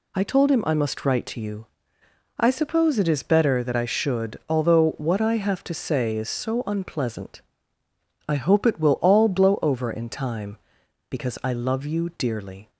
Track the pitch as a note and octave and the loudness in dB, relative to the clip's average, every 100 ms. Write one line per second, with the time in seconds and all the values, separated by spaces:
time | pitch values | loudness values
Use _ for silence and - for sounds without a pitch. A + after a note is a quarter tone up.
0 | _ F#3+ G3 C4+ C#4 B3+ - D#3 D3 - | _ -4 2 4 4 4 2 0 0 0
1 | C#3 B2+ - - G#2+ G#2+ A2+ _ _ _ | 0 0 -2 -8 -8 -8 -14 _ _ _
2 | _ _ _ - A#3+ B3+ D4 E4 E4 A#3+ | _ _ _ 0 0 2 0 2 2 2
3 | E3+ D3 - D#3+ D3 B2+ B2 A#2+ A#2+ - | 2 0 2 2 4 0 0 -2 -2 -4
4 | D3 A#2+ A2+ - - D#3+ D#3 E3 D#3+ - | -2 -2 -4 -8 -2 0 4 4 4 0
5 | D3+ G3 A3 A3+ G3+ F#3 - E3 - C#3+ | -2 0 0 0 -2 -4 -6 -8 -2 0
6 | A#2 A2 A2 - - A#3 - G3+ F#3 - | 0 -2 -4 -6 -4 -4 -2 -4 -4 -4
7 | B2 - F#2+ - _ _ _ _ _ _ | -4 -4 -12 -16 _ _ _ _ _ _
8 | _ _ - C#3+ C3 G3+ A#3 - D#3 - | _ _ -4 -2 2 4 2 2 0 2
9 | F#3 G#3 A3 F#3 F#3+ G3 D#3 B2 A#2+ - | 4 4 2 4 2 2 0 0 -4 -4
10 | A#2 - C3 A2 G#2 G2+ _ _ _ _ | -8 -4 -4 -4 -6 -10 _ _ _ _
11 | _ B2+ C3 - C3 A#2+ B2 C3 C#3+ E3 | _ -6 -6 -4 -4 -2 -2 -2 -2 -4
12 | E3 - A#2+ A2 G2+ F#2+ G2 | -4 -2 -2 -2 -8 -14 -16